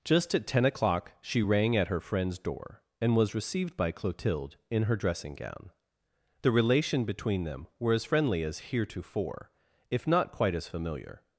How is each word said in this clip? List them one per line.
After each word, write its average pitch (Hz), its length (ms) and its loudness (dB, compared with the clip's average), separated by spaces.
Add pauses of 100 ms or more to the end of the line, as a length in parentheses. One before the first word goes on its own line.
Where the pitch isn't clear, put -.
Just 170 320 2
at - 120 -2
ten 123 180 4
o'clock 98 560 0
she - 200 0
rang 107 360 4
at 95 120 2
her 85 120 0
friend's 92 380 -2
door, - 440 -8 (200)
and 117 140 2
was 110 180 4
received 175 420 -4
by 85 160 0
Clotilde 76 640 -4 (140)
in 110 140 0
her 107 120 0
dressing 85 380 -4
gown. - 360 -12 (720)
The 127 100 4
relation 123 520 4
between 98 400 -2
them 76 240 -8 (120)
were 117 140 2
as 113 100 0
friendly 131 420 2
as 78 160 -4 (120)
heretofore, 101 800 -4 (400)
if 123 160 -2
not 170 240 2
quite 98 240 0
as 80 120 -4
familiar. 78 560 -8 (160)